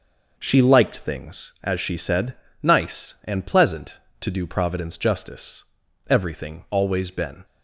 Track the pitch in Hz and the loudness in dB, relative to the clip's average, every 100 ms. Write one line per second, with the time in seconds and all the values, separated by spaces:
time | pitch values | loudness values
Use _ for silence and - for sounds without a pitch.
0 | _ _ _ _ - 135 127 131 110 - | _ _ _ _ 2 4 8 6 6 -2
1 | - 67 67 - - _ - 92 - 85 | -6 -6 -6 -10 -10 _ -4 -4 -4 -4
2 | - 90 120 - _ _ 160 151 82 - | 0 0 -2 -10 _ _ 2 2 2 -6
3 | - - - 98 - 185 131 80 - - | -8 -10 -6 -4 2 4 4 0 -10 -20
4 | _ _ - 92 87 - 87 85 82 - | _ _ -4 -4 -4 -2 -2 -2 -6 -2
5 | 113 98 - - - - _ _ _ _ | 0 0 -4 -10 -10 -12 _ _ _ _
6 | - 127 92 78 78 78 - 101 98 92 | 0 2 2 -6 -12 -12 -2 0 2 0
7 | 92 - 76 71 - _ | -2 -4 -6 -8 -20 _